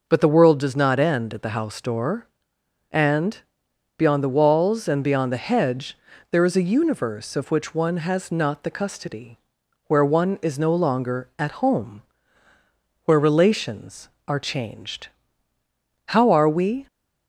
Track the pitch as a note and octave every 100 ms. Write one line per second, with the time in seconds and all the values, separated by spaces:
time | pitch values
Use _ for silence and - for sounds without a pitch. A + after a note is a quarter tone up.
0 | _ D#3+ D#3 D#3+ E3 C#3+ C#3 C3+ C#3 B2+
1 | D#3+ C3+ A2+ A2+ A2+ A2+ A2 - B2+ A2+
2 | B2 A#3 - _ _ _ _ _ _ D#3
3 | D3 D3+ F3+ - _ _ _ _ _ -
4 | D#3 C#3+ C3+ C3+ D3+ D#3 F#3 A3+ G3 C#3+
5 | C#3 C3+ C3 B2 - A#3+ C#3+ B2+ - -
6 | _ - _ E3+ F3+ F#3 F3+ B3 E4 G#3+
7 | A#2 G#2+ - D3 C3 D#3 - D#3+ E3 F3
8 | E3 F#3 - E3 D3 D3+ E3+ - G3+ -
9 | - A2 A#2+ A2 _ _ _ _ _ D3
10 | C#3+ D#3+ F3+ G3 E3 C#3 D#3+ F3 E3 B2+
11 | B2+ B2 B2+ - D3 - C4+ F#3+ A2 G#2
12 | _ _ _ _ _ _ _ _ _ _
13 | - D#3 D3+ D3+ F#3+ G#3+ - G2+ G#2 -
14 | - _ - C#3+ - C#3+ A2 G#2 G2+ -
15 | - _ _ _ _ _ _ _ _ _
16 | - G#3+ A#3+ D#3+ D#3 D#3+ F#3 B3+ C#4 _
17 | _ _